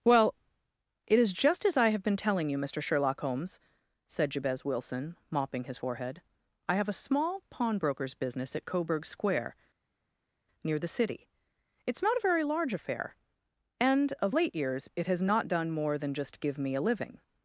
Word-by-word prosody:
"Well, 235 -2 +8 0.7
it 220 - +6
is 225 -6 +5
just 290 - +4
as 390 -8 +3
I 235 -3 +7
have 215 -2 0
been 200 0 +1
telling 195 -7 +1
you, 140 - -1
Mister 140 +2 -3
Sherlock 140 -2 +1
Holmes," 140 +6 -4 0.5
said 150 -3 0
Jabez 135 -2 -2
Wilson, 130 +4 -4
mopping 135 -4 -2
his 130 -1 -7
forehead; 125 +6 -5 0.5
"I 180 - +4
have 205 0 +1
a 205 - -3
small 325 +7 0
pawnbroker's 150 - -1
business 130 +1 -5
at 155 - -4
Coburg 165 -4 -1
Square, - - -1 1.1
near 155 -1 0
the 170 - -3
City. 235 +4 -1 0.6
It's - - -3
not 445 +4 +4
a 435 -6 +1
very 340 -3 +4
large 310 +3 0
affair, - - -5 0.6
and 270 +3 +4
of 200 +7 +1
late 320 +4 +2
years 135 -3 -2
it 170 0 -3
has 185 -1 +2
not 205 +4 +3
done 165 -2 0
more 150 -1 0
than 145 -2 -3
just 140 -1 -5
give 145 -2 -2
me 135 -2 -2
a 135 - 0
living. 235 +4 -1
165 Hz, 180 wpm, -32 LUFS, 140-230 Hz, 1.1 s, Well